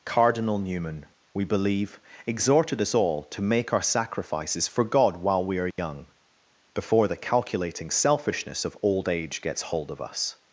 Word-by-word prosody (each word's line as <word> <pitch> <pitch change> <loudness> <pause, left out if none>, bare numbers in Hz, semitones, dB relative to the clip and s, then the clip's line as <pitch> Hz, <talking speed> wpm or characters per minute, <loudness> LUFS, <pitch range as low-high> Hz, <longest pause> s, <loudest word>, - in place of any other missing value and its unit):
Cardinal 115 -2 +3
Newman, 85 -6 -5 0.3
we 100 0 -2
believe, 100 0 -1 0.3
exhorted 135 +5 +3
us 105 - +1
all 75 0 +2
to 75 - -10
make 115 +4 +1
our - - +2
sacrifices 75 +2 0
for 120 - +1
God 110 -6 +4
while 95 0 +1
we 95 -1 -2
are 90 - -1
young 85 -5 -7 0.7
before 110 -2 +3
the - - -3
calculating 90 -9 -2
selfishness 145 +1 +2
of - - -6
old 95 -2 +1
age 85 -4 -2
gets - - -3
hold - - -4
of - - -10
us. - - -3
100 Hz, 160 wpm, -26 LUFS, 85-115 Hz, 0.7 s, God